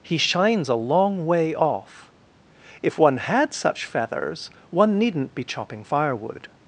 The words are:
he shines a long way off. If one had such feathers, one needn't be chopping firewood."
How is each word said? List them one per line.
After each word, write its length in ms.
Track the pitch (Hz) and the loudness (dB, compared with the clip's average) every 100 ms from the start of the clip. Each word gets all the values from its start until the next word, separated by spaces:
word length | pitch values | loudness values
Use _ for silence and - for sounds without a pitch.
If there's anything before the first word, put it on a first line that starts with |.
he 160 | - 160 | -4 -2
shines 520 | - 180 208 226 135 | 0 2 2 2 0
a 60 | |
long 500 | 117 117 170 196 196 | 0 2 2 2 0
way 300 | 160 170 160 | 0 2 0
off. 520 | 156 156 101 - - - _ _ _ _ - - - | 2 0 0 -8 -20 -20 _ _ _ _ -20 -20 -4
If 160 | 151 - | -4 4
one 200 | 151 127 | 4 4
had 360 | - 226 302 | 0 0 0
such 320 | - - - | 0 -2 -2
feathers, 640 | - 135 113 - - 165 - - - | -6 -4 -2 -4 -6 -8 -14 -20 -6
one 280 | 170 214 202 | 2 2 4
needn't 380 | 233 160 131 | 0 0 -4
be 80 | - | -6
chopping 400 | 123 - 110 107 | -8 -8 -10 -12
firewood." 680 | 104 147 151 117 107 - - _ | -4 -2 0 -2 -8 -12 -18 _